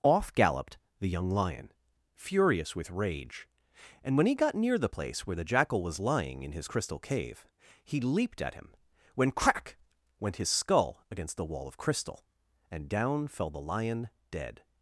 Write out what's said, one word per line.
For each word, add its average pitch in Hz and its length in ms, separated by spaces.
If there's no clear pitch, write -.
Off 170 300
galloped 76 440
the 98 80
young 90 220
Lion, 92 420
furious 180 600
with 80 140
rage, 87 580
and 135 140
when 156 80
he 262 80
got 302 220
near 233 240
the 123 100
place - 400
where 92 80
the 85 80
Jackal 120 400
was 85 160
lying 90 420
in 71 120
his 78 160
Crystal 80 320
Cave, 87 460
he 147 160
leaped 147 400
at 67 140
him, - 220
when 131 160
crack! - 440
went 104 160
his 95 140
skull - 600
against 85 260
the - 80
wall 71 240
of - 100
crystal, - 440
and 76 180
down 131 380
fell 87 240
the 73 100
Lion 113 500
dead! 62 320